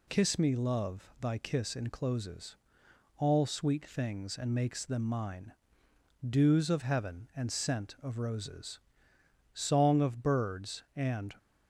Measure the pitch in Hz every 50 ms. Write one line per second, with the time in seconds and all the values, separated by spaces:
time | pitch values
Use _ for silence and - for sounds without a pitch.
0 | _ _ - 196 202 - - - 165 143 131 120 123 123 123 117 104 92 92 98
1 | - - - - 127 120 113 110 - - - 135 107 - - 123 117 117 - -
2 | 143 127 123 120 101 90 82 82 - - - _ _ _ _ _ _ - - _
3 | _ _ _ - 147 147 151 151 147 131 - - - 147 143 147 - - - -
4 | 127 113 104 98 95 98 - - 123 120 117 123 123 120 - - - - 131 117
5 | 113 113 117 117 110 101 92 90 95 107 - _ _ _ _ _ _ _ _ _
6 | _ _ _ _ - 123 117 135 143 147 151 160 156 151 170 151 120 127 139 127
7 | 104 95 85 87 110 - _ 143 127 113 - - - - 131 110 101 - - -
8 | - 135 117 113 120 117 113 107 101 - - 90 - - - - _ _ _ _
9 | _ _ _ _ _ _ _ _ _ _ _ - - - 151 143 143 147 147 147
10 | 147 135 117 117 120 147 139 131 113 101 92 95 98 - - - - _ _ 143
11 | 135 131 123 107 98 101 - - _ _ _ _ _